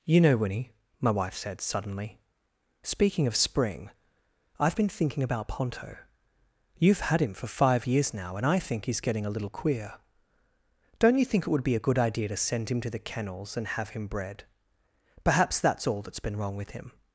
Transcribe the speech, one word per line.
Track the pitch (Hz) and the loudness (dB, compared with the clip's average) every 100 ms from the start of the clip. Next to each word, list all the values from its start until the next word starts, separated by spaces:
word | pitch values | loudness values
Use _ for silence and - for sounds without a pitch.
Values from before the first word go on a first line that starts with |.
"You | - 170 | 6 6
know, | 165 | 8
Winnie," | 120 101 101 131 _ _ _ | 6 2 -2 -6 _ _ _
my | 120 | 0
wife | 101 92 | 2 -2
said | - 107 95 | -6 -10 -8
suddenly, | - 104 101 98 104 - _ _ _ _ _ _ | -4 -4 -4 -6 -8 -12 _ _ _ _ _ _
"speaking | - - 202 - 131 | -8 0 2 4 0
of | |
spring, | 110 - - 117 71 - _ _ _ _ _ _ - | 2 0 2 0 -2 -14 _ _ _ _ _ _ 0
I've | 151 - | 0 2
been | 208 | -2
thinking | - 151 143 | 0 -2 0
about | 131 120 107 | -2 -2 -4
Ponto. | - 127 - - - - _ _ _ _ _ _ _ | -4 -4 -4 -14 -16 -20 _ _ _ _ _ _ _
You've | 170 208 | 4 4
had | - 160 | 2 0
him | 123 | 0
for | 95 123 | -4 -10
five | - 135 123 127 | 2 4 4 2
years | 135 139 | 0 0
now | 107 90 92 | -4 -8 -2
and | 127 | 0
I | 180 | 0
think | - 113 127 | -2 -4 -4
he's | 113 | -2
getting | - 110 104 | -2 -2 -2
a | |
little | 107 101 | -4 -6
queer. | - 156 120 101 - _ _ _ _ _ _ _ _ _ _ | -4 -2 -2 -6 -16 _ _ _ _ _ _ _ _ _ _
Don't | 226 262 | 4 6
you | 262 | 2
think | 202 165 | 2 2
it | |
would | 151 | 0
be | 131 | 2
a | 113 139 | 0 2
good | 123 | 2
idea | 117 110 104 | 2 0 -4
to | 104 | -4
send | - 117 110 | -2 -2 -2
him | 123 | -2
to | 110 | -2
the | 107 | -8
kennels | - - 101 92 101 - | -8 -6 -6 -8 -8 -6
and | 107 | -4
have | - 107 | -6 -6
him | 117 104 | -6 -6
bred? | 107 95 98 - _ _ _ _ _ _ - | -6 -6 -10 -20 _ _ _ _ _ _ -2
Perhaps | 175 151 185 - | 2 4 2 2
that's | 156 - - | 2 2 -2
all | 101 | -2
that's | 101 - | -6 -8
been | - 104 | -6 -4
wrong | 101 101 | -4 -4
with | 101 | -8
him." | - - _ _ | -10 -14 _ _